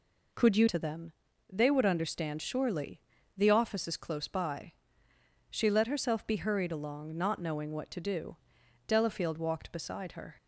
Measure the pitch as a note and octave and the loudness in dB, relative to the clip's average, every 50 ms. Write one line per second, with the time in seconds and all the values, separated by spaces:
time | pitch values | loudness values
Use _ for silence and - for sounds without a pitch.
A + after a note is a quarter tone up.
0 | _ _ _ _ _ _ _ - - A#3 F#3+ G#3 A3+ A3 - E3 D#3 D3+ D#3 E3 | _ _ _ _ _ _ _ 6 6 6 8 8 4 4 4 0 -2 -4 -4 -6
1 | E3 E3 _ _ _ _ _ _ _ - F#3 F#3+ A3+ C#4 D4 C4+ A3+ G3+ F3 D#3+ | -10 -12 _ _ _ _ _ _ _ -10 0 2 2 4 4 4 4 4 2 2
2 | E3 - - - D#3+ D3+ D3+ D#3 - - - B3+ C4+ B3 F#3+ D3+ C#3+ - F3+ - | 0 -4 -2 -4 -4 -4 -4 -6 -6 -4 -2 -2 0 0 0 -2 -4 -6 -10 -18
3 | _ _ _ _ _ _ _ F#3 G3+ G#3 G#3 A3 A#3 - - F3+ - E3 - - | _ _ _ _ _ _ _ 4 4 6 6 6 4 0 -4 -6 -6 -6 -8 -8
4 | - - D#3+ D3+ - - - F#3 F3+ D#3 C#3+ - - E3 _ _ _ _ _ _ | -6 -6 -6 -6 -6 -4 -4 -2 -2 -2 -4 -6 -8 -14 _ _ _ _ _ _
5 | _ _ _ _ _ _ _ _ _ _ - - A3 G#3+ G3+ G#3+ A3 A3+ C#4 C#4 | _ _ _ _ _ _ _ _ _ _ -4 0 2 4 4 4 2 2 0 -2
6 | - B3+ A3+ G#3+ - - A3 F3 D#3+ G#3+ G#3 G3 F#3 E3 D#3+ D3+ D3 D3 D3 D3 | 0 0 0 0 0 -2 -2 -2 0 0 0 0 0 -2 -4 -6 -6 -6 -8 -8
7 | D3+ D#3 D#3+ E3 F3 G3+ G#3+ - F3 E3 D#3 D3+ D3+ D3+ D#3 D3+ - - - F3 | -8 -8 -4 -2 -2 -2 -2 -2 -2 -2 -2 -2 -4 -4 -4 -6 -6 -6 -10 -6
8 | E3 G3+ G3 E3 D#3 - - _ _ _ _ _ _ _ _ _ _ - A3 A3 | -4 -2 -4 -2 -4 -6 -12 _ _ _ _ _ _ _ _ _ _ 2 2 4
9 | A3+ A3 - - F3 E3 D#3 D#3+ E3 D#3+ D#3+ D#3 - - - E3+ - - F3+ G3 | 4 2 0 0 -2 -2 -2 -2 -2 -2 -2 -4 -6 -10 -10 -10 -8 -6 -8 -8
10 | F#3+ F3 - E3+ D#3 E3 D3+ - _ | -8 -10 -10 -12 -14 -14 -16 -20 _